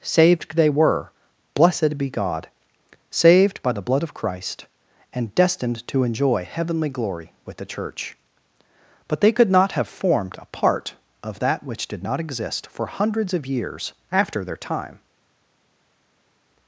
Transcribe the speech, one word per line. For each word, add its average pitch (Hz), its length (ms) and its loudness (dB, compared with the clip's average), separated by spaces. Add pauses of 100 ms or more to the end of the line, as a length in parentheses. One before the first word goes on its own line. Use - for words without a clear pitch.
Saved 170 540 2
they 156 140 4
were, 139 420 0 (420)
blessed 151 440 2
be 139 120 -4
God: 90 400 -4 (600)
saved 185 500 6
by 127 100 -2
the 107 100 -4
blood 127 200 0
of 165 120 -8
Christ, - 520 -8 (480)
and 120 220 -4
destined 127 520 0
to 135 160 0
enjoy 120 400 0
heavenly 160 460 -4
glory 101 440 -6 (120)
with 98 120 -12
the 98 80 -10
Church; - 520 -10 (920)
but - 140 -2
they 214 100 6
could 220 200 4
not 190 220 4
have 131 140 0
formed 117 500 -2
a - 80 -16
part - 500 0 (280)
of 107 160 -8
that 135 240 -2
which 127 240 -8
did 92 160 -8
not 123 180 -4
exist 120 460 -8
for 110 200 -6
hundreds 214 460 -2
of 156 120 -4
years 104 480 -6 (180)
after 107 340 0
their 87 120 -6
time. 98 440 -8 (1700)